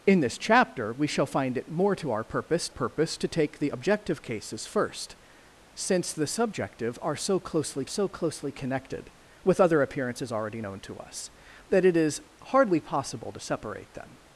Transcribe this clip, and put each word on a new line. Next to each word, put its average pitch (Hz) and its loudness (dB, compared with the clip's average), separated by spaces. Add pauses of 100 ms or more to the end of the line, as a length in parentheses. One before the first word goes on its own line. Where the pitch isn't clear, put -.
In 196 8
this 120 0
chapter 170 4
we 143 0
shall 143 0
find 131 -2
it - -6
more 180 2
to 143 -4
our 110 0
purpose - -2
purpose 143 -2
to - -2
take - 0
the 147 0
objective 175 -2
cases 110 -8
first, - -4 (600)
since - -2
the 156 -2
subjective 123 -4
are 156 -2
so 190 0
closely 143 -4
so 196 -2
closely 147 -4
connected - -6 (340)
with 185 6
other 165 8
appearances 123 -2
already 110 -4
known 101 -8
to - -14
us, - -14 (380)
that 185 6
it 180 8
is 156 2 (220)
hardly 214 4
possible 131 -4
to 98 -12
separate 104 -8
them. - -16 (180)